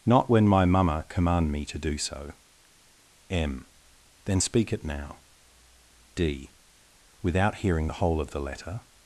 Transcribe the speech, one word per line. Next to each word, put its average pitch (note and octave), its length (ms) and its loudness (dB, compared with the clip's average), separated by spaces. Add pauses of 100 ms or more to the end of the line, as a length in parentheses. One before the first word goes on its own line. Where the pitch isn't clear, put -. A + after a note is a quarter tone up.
Not B2 240 4
when A2 180 6
my F#2+ 180 6
mamma F2+ 440 2
command E2+ 420 0
me D2 140 -4
to - 120 -12
do D2+ 200 -4
so. C#2+ 360 -10 (960)
M. D2+ 380 -4 (580)
Then F#2+ 160 0
speak A2+ 320 0
it - 120 -6
now. D2 340 -8 (1000)
D. D2 360 -4 (720)
Without F#2 340 0
hearing D#2+ 320 0
the D2+ 80 -4
whole E2 280 -2
of C#2 100 -8
the C#2+ 80 -8
letter? C#2 420 -10 (240)